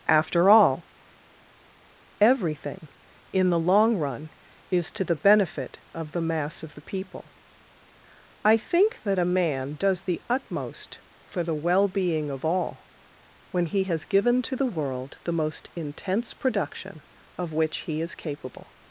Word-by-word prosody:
After 170 +4 +4
all, 200 -8 +7 1.3
everything, 165 - +2 0.5
in 185 -1 +3
the 170 -1 +2
long 205 +6 +4
run, 150 -1 -4 0.4
is 175 -2 0
to 210 - -2
the 170 -2 0
benefit 190 - +3
of 165 -2 -7
the 170 - -2
mass 160 -2 -2
of 160 -2 -11
the 150 - -13
people. 190 +2 -8 1.1
I 220 +1 +7
think 365 - +2
that 195 -2 0
a 180 - +2
man 155 -6 0
does 190 +1 0
the 180 -3 -2
utmost 255 +2 -4 0.3
for 175 - -3
the 165 -1 -2
well 175 +6 +3
being 175 -6 -1
of 135 +1 -5
all 180 +3 -2 0.6
when 180 -2 0
he 190 +3 0
has 165 -4 -2
given 240 +6 +3
to 260 - -3
the 270 +1 +1
world 140 - -4
the 170 - -2
most 155 -2 -2
intense 185 +8 -3
production 260 - -3 0.4
of 175 -3 -4
which 155 0 0
he 155 -2 -4
is 165 +1 -3
capable. 145 -5 -8
175 Hz, 150 wpm, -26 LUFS, 155-195 Hz, 1.3 s, all